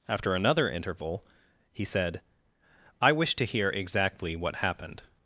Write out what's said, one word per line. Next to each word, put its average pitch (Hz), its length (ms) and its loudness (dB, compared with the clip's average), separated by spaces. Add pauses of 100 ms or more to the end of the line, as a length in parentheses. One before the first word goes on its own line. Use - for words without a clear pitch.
After 104 260 0
another 120 340 2
interval 85 600 -6 (440)
he 101 140 -6
said: 90 360 -2 (800)
"I 131 120 6
wish 156 240 0
to 123 100 0
hear 104 240 0
exactly 95 640 0
what 85 200 -2
happened." - 480 -4 (220)